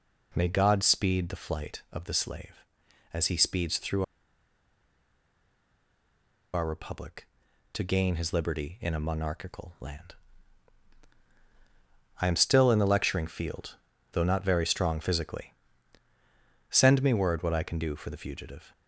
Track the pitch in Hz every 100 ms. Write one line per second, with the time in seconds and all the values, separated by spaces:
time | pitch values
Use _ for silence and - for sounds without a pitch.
0 | _ _ _ - 90 92 101 104 - -
1 | 95 92 87 - - 78 76 - _ -
2 | 90 - - - - - _ _ _ _
3 | _ 82 - 85 - 90 85 - - 98
4 | 95 _ _ _ _ _ _ _ _ _
5 | _ _ _ _ _ _ _ _ _ _
6 | _ _ _ _ _ 87 80 80 - -
7 | 71 - _ _ _ _ _ - 92 95
8 | 92 85 82 87 82 78 73 90 85 80
9 | 78 78 78 76 90 - - - 71 73
10 | - - - - - - _ _ _ -
11 | - _ _ _ - - - - _ -
12 | _ - 92 87 - 135 127 110 101 101
13 | - 90 78 - 82 - - - _ _
14 | _ - 85 95 95 87 82 - 87 80
15 | - 85 78 - - _ _ _ _ -
16 | _ _ _ _ _ _ _ - 131 135
17 | 135 110 92 82 85 80 80 85 80 73
18 | - 76 - 71 69 71 - _